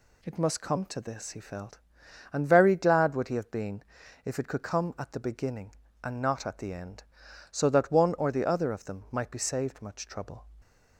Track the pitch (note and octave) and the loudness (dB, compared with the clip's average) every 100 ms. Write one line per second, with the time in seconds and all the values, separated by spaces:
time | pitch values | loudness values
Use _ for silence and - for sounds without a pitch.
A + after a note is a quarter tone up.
0 | _ _ - D#3+ D#3+ - - D#3 F#3+ C3 | _ _ -12 -2 -2 -2 -2 -4 -2 -8
1 | A2 A2+ - A2 - G2+ G2+ - _ _ | -10 -12 -12 -14 -10 -10 -10 -16 _ _
2 | - - - C#3+ C#3+ E3+ F#3+ F#3 E3+ E3 | -20 -20 -8 -4 8 8 10 6 4 6
3 | D#3+ C3+ B2 A#2+ A2 A2+ G#2 G2+ - - | 4 2 -2 -4 -4 -6 -4 -8 -14 -20
4 | - - - C3+ B2+ - - E3+ F3 - | -20 -10 -6 -6 -4 -4 0 -2 -2 -6
5 | C#3+ B2 B2 A#2 C3+ A#2 G2 - _ _ | -10 -6 -6 -4 -6 -6 -12 -18 _ _
6 | B2+ B2 C3 C3+ - - G2+ F2+ F2+ G2+ | -10 -2 -2 -2 -6 -8 -8 -8 -10 -14
7 | _ _ - - - - D3 C#3 - D#3 | _ _ -20 -20 -12 0 4 4 4 4
8 | F3 - D3 B2+ B2 F3 D3 G#2+ - F#2+ | 4 2 -2 0 0 0 -2 -4 -8 -12
9 | - A#2+ A#2 B2+ - C3 C3 - G#2 - | -6 -6 -6 -6 -4 -2 -4 -6 -14 -12
10 | - - G2+ G#2+ - - - _ _ | -12 -10 -10 -14 -16 -20 -20 _ _